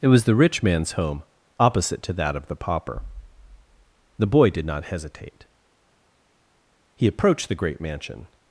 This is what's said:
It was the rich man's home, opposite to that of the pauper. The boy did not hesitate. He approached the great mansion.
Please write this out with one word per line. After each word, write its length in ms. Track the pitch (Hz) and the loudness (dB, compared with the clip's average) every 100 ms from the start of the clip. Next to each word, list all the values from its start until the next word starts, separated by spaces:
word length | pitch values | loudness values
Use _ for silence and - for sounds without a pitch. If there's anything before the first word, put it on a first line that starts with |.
It 60 | 135 | 8
was 160 | 127 | 6
the 100 | 117 | 6
rich 300 | 110 165 - | 4 4 4
man's 300 | 104 82 80 | 2 2 -2
home, 300 | - 80 73 - _ _ - | -2 -4 -4 -12 _ _ 0
opposite 420 | 120 98 - - | 2 2 -4 -6
to 100 | - | -8
that 220 | 87 73 | -4 -4
of 120 | 71 - | -4 -8
the 80 | |
pauper. 480 | - - 82 - - - - - - - - _ _ _ _ _ - | -10 -4 -6 -6 -10 -12 -16 -20 -20 -20 -20 _ _ _ _ _ -4
The 80 | |
boy 240 | 107 143 117 | 2 4 4
did 160 | 85 | 2
not 200 | 80 73 | -6 -8
hesitate. 600 | - 87 76 - - _ - _ _ _ _ _ _ _ _ _ _ _ _ _ _ | -8 -10 -10 -16 -20 _ -20 _ _ _ _ _ _ _ _ _ _ _ _ _ _
He 100 | _ | _
approached 460 | 113 - 202 160 - | 0 2 0 0 -4
the 60 | 87 | -4
great 240 | 87 71 | -4 -4
mansion. 480 | 80 73 - 50 - _ _ | -8 -10 -12 -16 -20 _ _